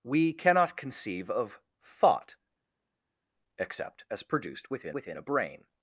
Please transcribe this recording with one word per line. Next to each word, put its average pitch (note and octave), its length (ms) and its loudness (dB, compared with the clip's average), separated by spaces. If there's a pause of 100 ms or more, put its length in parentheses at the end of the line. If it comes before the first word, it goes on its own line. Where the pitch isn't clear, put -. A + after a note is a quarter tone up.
We D#3 300 2
cannot F3 440 4
conceive F#2+ 520 -4
of A2 300 -4 (220)
thought, - 540 2 (1200)
except - 520 -8
as G#2 120 -6
produced - 480 -6
within G#2 260 -8
within E2+ 240 -10
a D2+ 40 -12
brain. F#2+ 440 -4 (180)